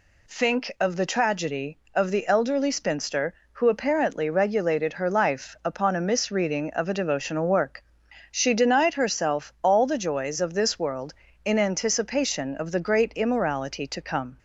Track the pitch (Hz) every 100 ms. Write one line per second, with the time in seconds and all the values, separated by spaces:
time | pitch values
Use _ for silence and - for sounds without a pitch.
0 | _ _ _ - 233 247 - - 190 175
1 | 185 233 226 196 165 139 143 - _ -
2 | 190 196 - 208 233 285 277 - 185 147
3 | - 143 147 - _ - 240 214 262 311
4 | 240 - 156 170 208 214 170 156 156 156
5 | 180 208 185 139 - - 175 - 196 180
6 | 180 240 - 196 165 147 151 - 170 196
7 | 175 139 - 160 165 190 139 - _ _
8 | _ - - - 247 220 240 262 330 277
9 | 233 - 160 147 - _ 180 202 254 294
10 | 180 139 135 151 175 175 220 - 156 131
11 | 139 - - _ 208 214 202 190 226 214
12 | 220 254 269 - 135 139 165 175 170 214
13 | 226 - 220 247 165 139 135 - 139 180
14 | - 151 127 127